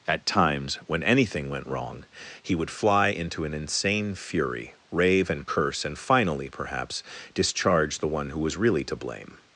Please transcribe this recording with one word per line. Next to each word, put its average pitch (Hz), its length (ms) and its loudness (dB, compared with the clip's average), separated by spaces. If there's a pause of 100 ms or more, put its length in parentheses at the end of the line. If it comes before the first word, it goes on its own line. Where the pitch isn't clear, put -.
At 80 180 -2
times, 73 500 2 (120)
when 82 160 0
anything 92 460 2
went 69 180 -6
wrong, 62 380 -6 (360)
he - 140 0
would 80 160 -2
fly 101 380 4
into 82 360 -4
an 76 100 -4
insane 98 640 -2
fury, 62 600 -4 (160)
rave 92 380 6
and 73 160 -4
curse - 420 0
and 76 120 -6
finally, 82 520 2
perhaps, 67 520 -8 (320)
discharge 82 680 2
the 80 80 -2
one 76 220 -2
who 73 100 -4
was 78 180 -2
really 92 280 2
to - 100 -4
blame. 62 440 -12 (160)